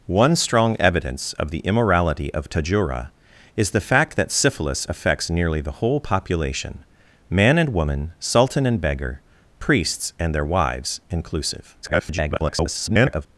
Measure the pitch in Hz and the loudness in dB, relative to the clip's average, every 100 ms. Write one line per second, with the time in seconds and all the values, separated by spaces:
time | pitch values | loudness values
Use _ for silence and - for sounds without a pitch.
0 | - 90 131 170 - 117 113 110 90 85 | 0 4 4 4 2 2 2 4 4 4
1 | 69 67 - - 76 80 - 110 113 87 | -2 -8 -8 -6 -4 -2 0 2 4 4
2 | 85 76 71 - 71 82 76 101 82 62 | 2 -2 -4 -6 -4 -4 0 0 0 -4
3 | 60 _ _ - - - 104 107 - 131 | -8 _ _ -20 -10 -4 0 -2 2 2
4 | 156 - 78 - 139 - 73 67 - 82 | 2 -2 -2 2 0 0 -4 -4 -6 -2
5 | 92 76 - 85 82 78 73 - 113 147 | -2 -2 -2 0 0 0 -4 -4 -2 -2
6 | - 95 - 85 69 67 67 67 - _ | -2 -4 -2 -2 -2 -4 -10 -14 -20 _
7 | _ _ _ 92 107 165 156 95 73 71 | _ _ _ 4 4 4 2 0 0 -2
8 | 78 - - 117 135 147 131 113 80 69 | -4 -8 2 4 4 2 0 0 0 -2
9 | 64 67 _ _ _ _ - 135 78 - | -6 -10 _ _ _ _ 0 2 2 -4
10 | - - 85 76 73 90 69 64 - - | -8 -4 -2 0 0 0 0 -2 -8 -10
11 | _ 85 - - - - - _ - 76 | _ -6 -4 -4 -4 -8 -16 _ -4 -2
12 | - 80 76 82 78 - 80 - - 104 | -2 -4 -2 0 -2 0 -2 -4 0 2
13 | 131 - - | 2 0 -8